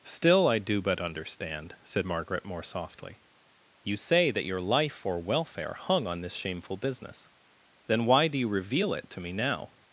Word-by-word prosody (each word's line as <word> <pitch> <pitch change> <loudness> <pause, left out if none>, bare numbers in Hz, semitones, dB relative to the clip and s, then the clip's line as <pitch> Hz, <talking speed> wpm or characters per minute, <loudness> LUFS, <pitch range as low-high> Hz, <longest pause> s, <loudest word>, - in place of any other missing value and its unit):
"Still 180 +3 +6
I 115 - +4
do 105 -1 -1
but 95 - +1
understand," 80 -1 -7
said - - -2
Margaret - - -4
more - - -8
softly. - - -8 0.6
"You 105 0 -2
say 170 +9 +5
that - - -1
your 95 0 -3
life 140 +10 +1
or 90 -3 -1
welfare 145 - -2
hung 185 -1 0
on 85 0 -4
this 90 - -7
shameful 95 0 -5
business. 130 +5 -7 0.6
Then 115 +1 +2
why 135 +6 +7
do 145 - -3
you 125 -3 +1
reveal 100 -2 0
it - - -7
to 95 - -10
me 85 0 -7
now?" - - -1
100 Hz, 180 wpm, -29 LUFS, 90-135 Hz, 0.6 s, why